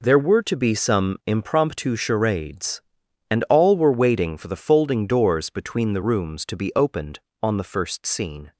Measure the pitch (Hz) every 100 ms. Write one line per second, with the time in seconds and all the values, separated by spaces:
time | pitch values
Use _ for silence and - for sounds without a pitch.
0 | 120 143 147 220 - 151 120 107 - 104
1 | 95 95 - 110 - 156 156 - 135 113
2 | - 110 110 92 76 71 - - _ _
3 | _ _ _ 113 - 151 185 196 156 120
4 | 123 113 82 78 85 92 - 156 147 120
5 | 101 123 104 82 - 101 - 120 113 98
6 | 101 110 82 78 - 90 98 - 143 92
7 | 76 73 _ _ 110 104 92 101 87 -
8 | - - 92 73 76